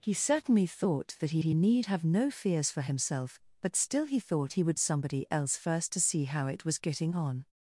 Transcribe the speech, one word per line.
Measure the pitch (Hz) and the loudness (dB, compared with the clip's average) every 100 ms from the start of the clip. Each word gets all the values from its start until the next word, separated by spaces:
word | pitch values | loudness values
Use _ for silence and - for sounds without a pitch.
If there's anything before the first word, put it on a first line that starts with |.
He | - | 0
certainly | 196 - 302 - 220 | 0 2 2 4 4
thought | 180 - 180 143 - - | 4 0 0 0 -2 -4
that | 151 | -2
he | 160 | 0
he | 160 | 2
need | 156 196 247 | 4 4 4
have | 220 190 | 2 0
no | 160 185 277 | 2 2 0
fears | - 202 165 143 | -2 0 0 0
for | - | -2
himself, | 135 135 - 139 127 - - - | -2 -2 -2 -4 -4 -12 -20 -6
but | 185 - | -4 -2
still | - 277 302 | 0 -2 0
he | 269 | -2
thought | - 160 139 | 0 -2 0
he | - | 0
would | 165 156 | 2 0
somebody | - 147 139 139 - | 0 0 0 -4 -2
else | 156 139 - | -2 0 -2
first | 175 165 - | -2 -2 -2
to | 185 | -2
see | - 165 135 | 0 0 -2
how | 151 135 | -2 -2
it | - | -4
was | 160 151 | -4 -4
getting | 170 139 165 175 | -4 -2 -2 -2
on. | 147 127 - _ | -2 -4 -10 _